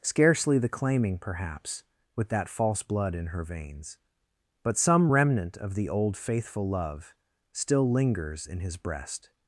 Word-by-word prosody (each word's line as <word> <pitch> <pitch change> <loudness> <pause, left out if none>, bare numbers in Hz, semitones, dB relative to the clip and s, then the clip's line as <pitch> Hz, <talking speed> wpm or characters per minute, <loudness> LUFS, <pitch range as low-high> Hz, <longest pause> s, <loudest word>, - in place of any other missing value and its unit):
Scarcely 155 -2 +5
the 120 -2 +1
claiming, 120 -9 0
perhaps, 85 -5 -7 0.3
with 110 -2 -3
that 105 -5 -2
false 110 -2 0
blood 100 -3 -2
in 85 -1 -6
her 85 -1 -6
veins. 75 -4 -12 0.6
But 115 -2 -1
some 170 +2 +6
remnant 135 -10 +3
of 100 -2 -8
the 105 -3 -2
old 105 -1 0
faithful 110 -4 -4
love 80 -6 -5 0.4
still 135 -3 +2
lingers 90 -12 0
in 90 -1 -9
his 90 -2 -6
breast. 80 -6 -8
100 Hz, 150 wpm, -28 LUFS, 85-120 Hz, 0.6 s, some